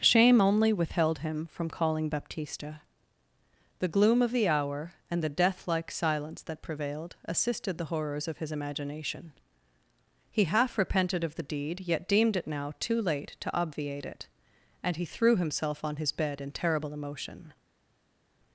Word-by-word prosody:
Shame 240 Hz, 0 st, +9 dB
only 215 Hz, +3 st, +5 dB
withheld 165 Hz, -4 st, +1 dB
him 155 Hz, +1 st, -4 dB
from 165 Hz, -1 st, -4 dB
calling 155 Hz, -1 st, 0 dB
Baptista. 150 Hz, 0 st, -6 dB, 1.0 s
The 185 Hz, -, 0 dB
gloom 210 Hz, +7 st, +5 dB
of 240 Hz, -, +1 dB
the 240 Hz, -5 st, +3 dB
hour, 150 Hz, +1 st, 0 dB, 0.2 s
and 170 Hz, -1 st, 0 dB
the 155 Hz, -, +1 dB
death 180 Hz, +5 st, +1 dB
like 165 Hz, -1 st, -1 dB
silence 155 Hz, -1 st, -1 dB
that 160 Hz, -1 st, -9 dB
prevailed, 150 Hz, +2 st, -6 dB
assisted 190 Hz, +1 st, 0 dB
the 170 Hz, -, -3 dB
horrors 150 Hz, -2 st, -3 dB
of 160 Hz, -, -5 dB
his 155 Hz, -1 st, -5 dB
imagination. 145 Hz, +2 st, -5 dB, 1.0 s
He 210 Hz, -, +4 dB
half 225 Hz, +7 st, +2 dB
repented 185 Hz, -2 st, +2 dB
of 160 Hz, -2 st, -3 dB
the 165 Hz, -, -5 dB
deed, 150 Hz, +5 st, -4 dB
yet 175 Hz, -1 st, -1 dB
deemed 215 Hz, +1 st, +5 dB
it 180 Hz, -, -2 dB
now 145 Hz, -1 st, -4 dB
too 230 Hz, 0 st, +1 dB
late 160 Hz, -9 st, -2 dB
to -, -, -3 dB
obviate 145 Hz, -4 st, -3 dB
it; -, -, -11 dB, 0.5 s
and 180 Hz, -, -1 dB
he 175 Hz, +2 st, -3 dB
threw 230 Hz, +8 st, +4 dB
himself 155 Hz, -3 st, -1 dB
on 150 Hz, -1 st, -3 dB
his 155 Hz, -2 st, +1 dB
bed 150 Hz, -2 st, -3 dB
in 140 Hz, -, -6 dB
terrible 150 Hz, -1 st, -1 dB
emotion. 145 Hz, -1 st, -8 dB
160 Hz, 160 wpm, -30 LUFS, 150-180 Hz, 1.0 s, Shame